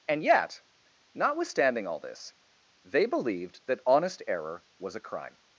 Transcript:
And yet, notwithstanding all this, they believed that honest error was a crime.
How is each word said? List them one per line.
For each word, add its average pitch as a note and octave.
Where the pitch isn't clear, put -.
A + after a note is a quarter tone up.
And D3+
yet, -
notwithstanding D#3
all E2
this, -
they C3
believed A#2+
that B2+
honest D#3
error E2+
was F#2
a A2+
crime. C#2